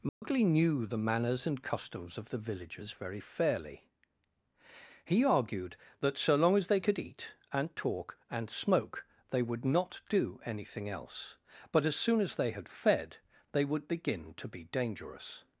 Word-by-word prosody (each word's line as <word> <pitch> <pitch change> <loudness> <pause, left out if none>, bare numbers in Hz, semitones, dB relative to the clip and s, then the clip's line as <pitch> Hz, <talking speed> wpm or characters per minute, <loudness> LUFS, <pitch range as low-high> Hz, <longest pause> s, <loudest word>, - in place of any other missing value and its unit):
Mowgli 270 -6 0
knew 160 - +4
the 115 - -3
manners 115 +3 +1
and 145 -5 -1
customs 85 -8 -6
of 115 0 -9
the 125 - -3
villagers 105 -1 -7
very 100 +1 -7
fairly. - - -2 1.2
He 190 +9 +4
argued 105 - +2 0.2
that 140 0 +1
so 150 - +5
long 170 +7 +6
as 195 -3 +2
they 205 -2 +5
could 205 +1 +2
eat, - - -8 0.2
and 140 +4 -1
talk, - - -3
and 115 -2 -4
smoke, - - +1 0.2
they 125 -2 +2
would 120 0 -4
not 170 +7 +1
do 205 -3 +1
anything 105 -2 -6
else; 100 -3 -8 0.3
but 155 -2 +5
as 155 -2 +2
soon 230 +5 +4
as 200 -4 +1
they 120 - +1
had 100 -5 -8
fed - - +2 0.3
they 145 - +3
would 150 +1 -2
begin 95 - -3
to - - -7
be 90 - -12
dangerous. 110 +4 -5
125 Hz, 165 wpm, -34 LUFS, 105-165 Hz, 1.2 s, long